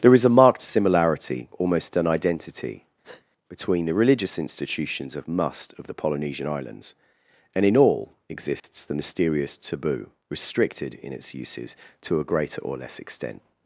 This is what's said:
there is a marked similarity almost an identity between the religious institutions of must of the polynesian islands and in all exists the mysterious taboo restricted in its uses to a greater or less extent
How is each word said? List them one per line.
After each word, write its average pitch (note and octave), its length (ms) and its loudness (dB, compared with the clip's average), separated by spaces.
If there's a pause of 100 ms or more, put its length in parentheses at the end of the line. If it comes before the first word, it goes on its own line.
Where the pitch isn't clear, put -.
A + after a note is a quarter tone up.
there B2+ 140 10
is A#2+ 100 4
a B2 40 8
marked B2+ 340 8
similarity E2 840 0 (120)
almost F2+ 360 -2
an E2+ 120 2
identity D#2+ 800 -4 (640)
between F2 380 -2
the D#2+ 80 0
religious A2+ 440 2
institutions C#2+ 760 -6
of C#2 100 -10
must E2 520 -4
of - 80 -18
the - 80 -12
polynesian D2 520 -4
islands B1 480 -8 (600)
and F#2+ 100 2
in G2+ 100 6
all A#2 420 4 (120)
exists - 560 -8
the D2 100 -8
mysterious D2 600 -2
taboo C2+ 540 -6 (180)
restricted - 680 -4
in C2+ 180 -12
its - 180 -12
uses A#1+ 420 -10 (280)
to D#2+ 180 0
a D2 40 -6
greater D2+ 360 -2
or C2+ 160 -8
less B1+ 220 -12
extent - 420 -10 (240)